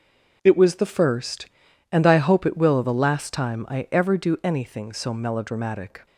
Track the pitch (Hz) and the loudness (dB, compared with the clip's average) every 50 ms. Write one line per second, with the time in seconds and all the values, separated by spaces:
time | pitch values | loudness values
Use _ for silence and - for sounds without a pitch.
0 | _ _ _ _ _ _ _ _ _ 196 175 170 185 175 - - 208 - - - | _ _ _ _ _ _ _ _ _ 2 6 6 4 4 4 -2 -6 -4 0 0
1 | 170 139 120 120 - - - - - _ _ _ _ _ _ _ _ _ - 165 | 2 2 0 -2 -6 -10 -12 -14 -16 _ _ _ _ _ _ _ _ _ 0 4
2 | 156 170 165 160 139 151 190 185 - 156 - 160 160 160 143 127 117 123 120 123 | 4 6 4 4 4 4 2 2 2 -2 -2 2 2 2 4 2 0 0 0 0
3 | 135 143 147 147 - - - - 131 120 117 113 107 - 135 131 - _ - 175 | 0 0 0 -2 -6 -8 -6 -4 -4 -4 -4 -6 -8 -6 -6 -6 -6 _ 0 0
4 | 180 190 196 180 - 180 160 - - 185 165 139 120 - - 120 104 110 110 - | 2 2 0 0 0 -2 -2 -2 -2 -2 -2 -2 -4 -6 -10 -10 -10 -10 -10 -8
5 | - 123 113 113 117 117 113 113 107 - 117 113 117 113 110 101 90 92 _ - | -6 -6 -6 -4 -4 -4 -4 -4 -4 -6 -6 -4 -4 -6 -6 -8 -10 -14 _ -20
6 | _ _ _ | _ _ _